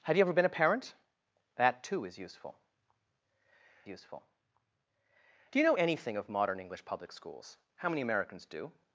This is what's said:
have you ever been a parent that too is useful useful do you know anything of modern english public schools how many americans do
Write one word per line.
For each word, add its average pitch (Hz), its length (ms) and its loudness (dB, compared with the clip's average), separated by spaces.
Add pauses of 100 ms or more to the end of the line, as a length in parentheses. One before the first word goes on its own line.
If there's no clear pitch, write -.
have 160 120 2
you 196 40 6
ever 180 120 4
been 175 120 4
a 180 40 2
parent 175 460 0 (640)
that 123 260 2
too 170 220 -4
is 87 120 -12
useful - 380 -14 (1300)
useful - 360 -16 (1300)
do 262 80 2
you 311 60 6
know 320 100 6
anything 165 440 0
of 101 100 -6
modern 101 320 0
english 92 260 -10
public 87 260 -8
schools - 480 -16 (160)
how 175 140 -4
many 156 120 -2
americans 101 460 -2
do 92 240 -10 (240)